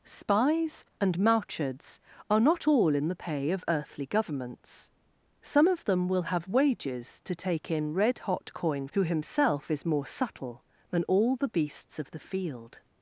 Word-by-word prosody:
Spies 305 +10 +1 0.2
and 185 -3 +1
mouchards 190 - 0 0.3
are 210 +1 +5
not 300 +7 +3
all 220 - +5
in 145 +2 0
the 180 - -2
pay 150 -3 -3
of 190 -1 -2
earthly 150 -3 -2
governments, 135 - -4 0.5
some 295 +3 +5
of 365 -3 0
them 180 -2 +2
will 185 -1 +1
have 175 0 -2
wages 185 - 0
to 180 - -4
take 170 -2 -3
in 150 -1 -1
red 215 +8 +2
hot 185 -4 -3
coin 140 -5 -2
who 195 - +2
himself 165 - +1
is 150 -2 -1
more 150 -4 0
subtle 130 - -4 0.3
than 175 -1 +1
all 220 +9 +3
the 275 0 -2
beasts 155 -4 -3
of 150 - -8
the 155 - -10
field. 150 -12 -7
180 Hz, 165 wpm, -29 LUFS, 150-220 Hz, 0.5 s, are